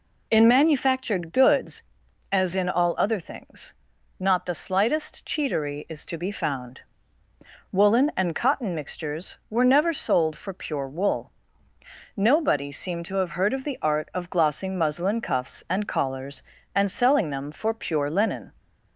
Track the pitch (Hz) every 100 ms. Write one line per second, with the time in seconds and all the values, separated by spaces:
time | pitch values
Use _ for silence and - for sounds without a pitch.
0 | _ _ _ 220 226 247 320 277 269 262
1 | - 190 165 254 247 139 113 - _ _
2 | _ _ _ 196 185 190 180 - 175 -
3 | 208 214 - 120 - - - _ _ _
4 | _ _ 190 180 - 170 - 185 226 302
5 | - - - - 277 175 147 143 - 151
6 | - 160 180 208 156 135 123 131 - _
7 | _ _ _ _ - - _ 185 208 233
8 | 285 - 180 160 254 - 220 165 143 -
9 | 151 151 - - _ 220 254 269 330 311
10 | - 190 160 151 - - - 151 135 151
11 | 202 127 - _ _ _ _ _ - -
12 | - - 208 311 269 147 143 139 185 170
13 | 170 196 175 160 196 262 277 262 156 151
14 | 151 185 175 175 151 - 190 190 156 151
15 | 185 226 - 131 127 - - 196 208 170
16 | 135 135 135 - - - _ - 202 -
17 | 247 285 160 139 143 - 220 - - 156
18 | 143 170 214 123 95 _ _ _ _